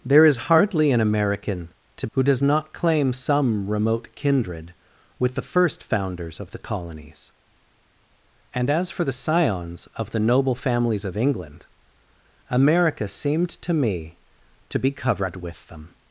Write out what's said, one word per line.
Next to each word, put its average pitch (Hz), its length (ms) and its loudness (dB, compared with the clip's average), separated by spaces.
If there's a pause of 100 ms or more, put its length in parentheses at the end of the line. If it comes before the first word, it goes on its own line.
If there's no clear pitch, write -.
There 143 220 8
is 143 120 4 (120)
hardly 165 420 4
an 120 80 4
American 104 680 0 (280)
to 123 140 -6
who 135 100 0
does 131 180 2
not 143 320 0
claim 151 400 0
some 123 560 0
remote 110 460 0
kindred 95 600 -2 (440)
with 127 160 0
the 131 80 -4
first - 400 0
founders 90 580 -4
of 95 120 -10
the - 60 -12
colonies; 80 760 -8 (1200)
and 123 160 0
as 170 200 0
for - 140 -4
the 139 80 0
scions 98 840 -2
of 110 160 -6
the 113 80 0
noble 127 340 2
families 120 500 0
of 92 120 -6
England, 95 500 -2 (840)
America 143 580 2
seemed 160 420 -2
to - 240 -4
me 92 420 -2 (520)
to - 100 -4
be 131 120 2
covered 95 520 -2
with 85 260 -10
them. 80 300 -18 (140)